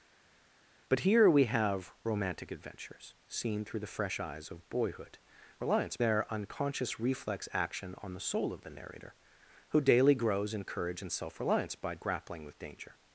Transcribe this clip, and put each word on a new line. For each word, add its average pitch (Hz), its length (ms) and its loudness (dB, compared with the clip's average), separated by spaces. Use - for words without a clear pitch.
But 127 120 4
here 214 280 6
we 143 180 8
have 104 480 0
romantic 98 480 -2
adventures - 640 -14
seen 107 380 -4
through 107 160 -6
the 101 80 -6
fresh 98 320 -4
eyes 78 300 -8
of 87 200 -14
boyhood, 104 480 -4
reliance 139 380 0
their 110 300 2
unconscious 117 680 -4
reflex 113 540 -2
action 92 480 -2
on 95 100 -8
the 92 80 -8
soul 147 320 -2
of 85 80 -8
the 80 100 -14
narrator, - 440 -14
who 156 100 6
daily 131 340 8
grows 104 380 2
in 104 120 -4
courage 90 360 -4
and 92 100 -8
self - 300 -6
reliance 135 360 -2
by 87 180 -4
grappling 87 500 -6
with 73 140 -14
danger. - 380 -12